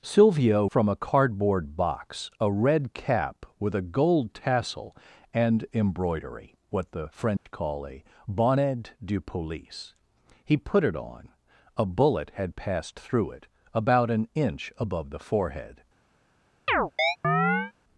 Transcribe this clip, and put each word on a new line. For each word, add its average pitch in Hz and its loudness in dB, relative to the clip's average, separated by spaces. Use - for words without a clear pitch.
Silvio 135 6
from 107 2
a 98 0
cardboard 101 0
box - -4
a 107 2
red 131 0
cap 92 -4
with 101 -4
a 98 -2
gold 135 0
tassel - -4
and 113 2
embroidery 85 -2
(what 95 -4
the 80 -6
French - -4
call 71 -6
a 67 -16
bonnet 123 0
de 95 -2
police); - -10
he 151 2
put 185 0
it 95 0
on 60 -12
a 113 2
bullet 95 2
had 95 -4
passed - -6
through - -2
it - -18
about 120 2
an 110 0
inch - -2
above 87 -4
the 76 -10
forehead. 73 -4